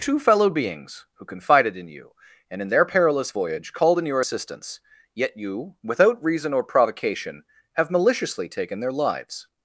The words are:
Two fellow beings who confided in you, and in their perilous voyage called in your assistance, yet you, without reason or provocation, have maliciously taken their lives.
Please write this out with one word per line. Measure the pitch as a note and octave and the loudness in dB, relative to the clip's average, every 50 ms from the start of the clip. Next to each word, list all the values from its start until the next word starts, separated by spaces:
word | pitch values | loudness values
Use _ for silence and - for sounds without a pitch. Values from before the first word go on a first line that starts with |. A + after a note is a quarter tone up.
Two | - C#4 C4+ D4 | 0 -2 -2 2
fellow | - A#3 G#3+ G#3 G#3 G3 | 4 4 6 6 4 2
beings | D#3+ D#3 B2 G2 E2 D2+ C#2 - - - - _ _ | 2 0 -2 -2 -6 -8 -14 -18 -20 -20 -20 _ _
who | _ F#2+ | _ -16
confided | - F#2+ F2+ - - D3 C#3+ B2 A2 F2+ | -14 -14 -12 4 6 6 6 6 4 -2
in | F#2 F2 | -6 -14
you, | E2 D2+ C#2 B1 - _ _ - - - _ _ _ | -14 -16 -18 -20 -20 _ _ -20 -20 -20 _ _ _
and | F#2 F#2+ | -8 -8
in | G2+ G2 | -4 2
their | A2 C#3+ F3 | 4 4 4
perilous | E3+ - F#3+ F3 D#3+ D3 C#3 B2+ | 4 2 2 2 2 2 0 -4
voyage | - - G#2 F2+ E2 D#2+ D#2 - - - | -4 -4 -4 -4 -4 -4 -8 -8 -12 -2
called | - - E3 F3 E3+ | 2 2 2 2 2
in | E3 | -2
your | D3+ C3+ | -2 -2
assistance, | C3 B2+ - A#2+ G#2 - - E2 - - - - - _ _ _ _ _ _ _ | -2 -2 -2 -4 -8 -8 -10 -14 -16 -14 -16 -16 -18 _ _ _ _ _ _ _
yet | A2 B2+ C3 _ | -4 -4 -4 _
you, | G#2+ G#2 G2 F#2+ G#2+ D3 G3 - _ - | -8 -8 -8 -6 -8 -10 -12 -16 _ -8
without | A2 A#2 - F#3 A3 A#3+ A#3 | -6 2 4 4 4 4 0
reason | D3 D#3+ E3 D#3+ D3 D3+ | -2 -2 -2 -2 -2 -2
or | C#3 C3 A#2+ | -2 -2 -2
provocation, | - - C3+ A#2+ A2 G#2 - - A2 F#2+ - - E2 C#2+ D2 _ _ _ _ _ _ _ | 2 4 4 4 4 2 -4 -4 -4 -4 -4 -8 -12 -12 -14 _ _ _ _ _ _ _
have | - E3 D#3+ | -4 -2 0
maliciously | F3+ F3 F3+ A#3+ B3+ - F#3+ - - - F2+ E2 | 2 4 4 4 2 0 -6 -8 -6 -8 -8 -6
taken | - G#2 F#2 F2 G2 G2+ | -4 -6 -6 -6 -6 -6
their | A#2+ B2+ | -6 -4
lives. | C3 C#3+ D3 A#2+ E2 C2 B1 _ - - - _ _ _ | -4 -2 -2 -2 -2 -4 -10 _ -18 -18 -18 _ _ _